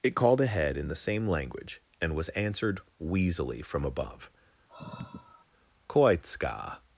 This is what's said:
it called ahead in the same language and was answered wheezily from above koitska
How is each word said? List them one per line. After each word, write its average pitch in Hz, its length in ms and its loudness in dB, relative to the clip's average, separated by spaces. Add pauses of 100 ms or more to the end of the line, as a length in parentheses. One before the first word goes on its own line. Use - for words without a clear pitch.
it 127 120 0
called 127 260 6
ahead 85 360 2
in 73 100 -2
the 71 80 -4
same 107 320 0
language 71 540 -4 (200)
and 80 140 0
was 80 140 0
answered 104 520 -2 (160)
wheezily 82 640 0
from - 240 -4
above - 460 -6 (1600)
koitska 85 920 2 (180)